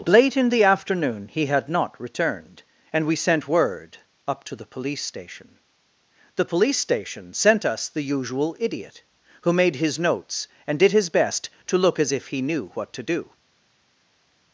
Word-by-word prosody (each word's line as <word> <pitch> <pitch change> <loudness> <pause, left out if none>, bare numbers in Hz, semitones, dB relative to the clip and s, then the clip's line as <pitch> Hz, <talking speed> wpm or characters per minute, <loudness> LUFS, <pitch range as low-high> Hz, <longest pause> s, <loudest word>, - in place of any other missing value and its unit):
"Late 235 +8 +7
in 260 -2 +3
the 240 -3 +5
afternoon 190 - +2
he 155 +6 -2
had 140 0 0
not 175 +1 -1
returned, 120 - -4 0.3
and 160 0 +1
we 160 +1 +1
sent 155 -2 +1
word 165 +3 0 0.3
up - - -4
to - - -9
the - - -15
police 135 +2 -6
station. - - -11 0.8
The 180 - +2
police 225 +10 +2
station 90 - -3
sent 215 - +5
us 110 - -1
the 155 - -5
usual 140 +2 -3
idiot, 230 0 -6 0.4
who 170 - +2
made 180 0 +4
his 155 -2 -1
notes 170 -1 -1 0.2
and 150 0 -3
did 195 +1 +7
his 210 -5 +3
best - - +1 0.2
to 185 - +2
look 180 -3 +3
as 150 -2 +2
if 135 -3 -4
he 135 - -4
knew 135 - -3
what - - -8
to - - -9
do. - - -4
160 Hz, 175 wpm, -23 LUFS, 140-190 Hz, 0.8 s, Late